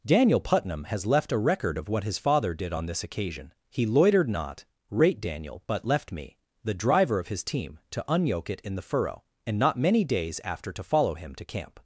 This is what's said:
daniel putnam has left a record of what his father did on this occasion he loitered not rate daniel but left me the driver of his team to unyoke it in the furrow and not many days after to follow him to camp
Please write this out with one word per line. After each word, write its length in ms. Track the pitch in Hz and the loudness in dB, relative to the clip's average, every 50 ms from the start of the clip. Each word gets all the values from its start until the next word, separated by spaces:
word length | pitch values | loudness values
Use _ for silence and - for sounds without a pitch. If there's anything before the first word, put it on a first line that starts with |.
| _ | _
daniel 360 | 110 156 226 269 226 135 98 | 4 4 6 6 6 6 4
putnam 460 | - - - 180 - 95 82 76 73 | 4 2 0 2 2 -2 -4 -4 -4
has 200 | - 110 98 90 | -4 -6 -4 0
left 260 | 107 131 147 - - | 2 2 2 2 0
a 60 | 135 | -2
record 400 | 110 104 143 190 - - 90 78 | 2 2 2 0 2 -2 -2 -2
of 100 | 92 82 | -2 -4
what 160 | 101 107 107 95 | -2 -4 -2 -2
his 140 | 107 92 | -4 -6
father 380 | - - 143 147 151 107 90 85 | -2 0 2 2 2 2 0 -2
did 180 | 78 95 85 82 | -4 -4 -4 -4
on 140 | 80 82 | -4 -4
this 160 | 85 85 - - | -4 -4 -6 -8
occasion 500 | - - - 101 92 80 67 67 73 _ _ _ _ | -6 -6 -6 -4 -4 -6 -8 -14 -16 _ _ _ _
he 160 | - - 120 | -2 -2 0
loitered 420 | 107 110 139 175 208 202 190 165 | 2 4 6 6 6 6 4 2
not 380 | 123 101 82 76 71 71 - - _ _ _ _ _ | 2 0 -2 -2 -6 -8 -14 -18 _ _ _ _ _
rate 320 | 104 110 151 180 - 104 | 2 4 4 4 4 0
daniel 400 | - 90 78 76 78 73 58 - _ | -6 -6 -6 -6 -8 -10 -12 -12 _
but 180 | - 110 98 - | -4 -4 -2 0
left 260 | 107 139 151 - - | 0 0 0 0 -6
me 260 | 92 80 69 - _ _ _ _ _ _ - | -10 -8 -10 -10 _ _ _ _ _ _ -6
the 100 | 110 101 | -4 -4
driver 460 | 90 101 120 143 185 190 135 110 95 | 0 2 2 4 4 4 2 2 -2
of 80 | 85 | -2
his 160 | - 104 90 - | -4 -6 -6 -6
team 360 | - - 135 85 - 78 - _ _ | -4 -6 -6 -6 -6 -12 -18 _ _
to 120 | - 110 - | -8 -8 -2
unyoke 420 | - 156 175 180 139 92 85 80 - | 0 0 2 2 2 0 -2 -2 -6
it 120 | 98 - | -8 -8
in 140 | - 101 95 | -6 -6 -6
the 60 | 95 | -6
furrow 420 | - - - 135 101 78 - - _ _ _ _ _ | -4 -2 -2 0 0 -2 -4 -10 _ _ _ _ _
and 140 | 117 107 104 | -4 0 2
not 180 | 127 151 - | 2 2 2
many 260 | 120 131 175 220 233 190 | 2 2 4 4 4 2
days 380 | 131 123 92 82 82 80 - - | 2 0 0 0 -4 -6 -8 -6
after 280 | 92 85 - - 101 - | -8 -8 -6 -8 -10 -8
to 100 | - 92 | -8 -4
follow 300 | - - 156 139 95 76 | 0 2 2 2 0 -2
him 220 | 80 85 73 67 | -6 -10 -12 -12
to 100 | - 87 | -12 -14
camp 340 | - - 104 69 - _ - _ | -8 -8 -8 -8 -8 _ -20 _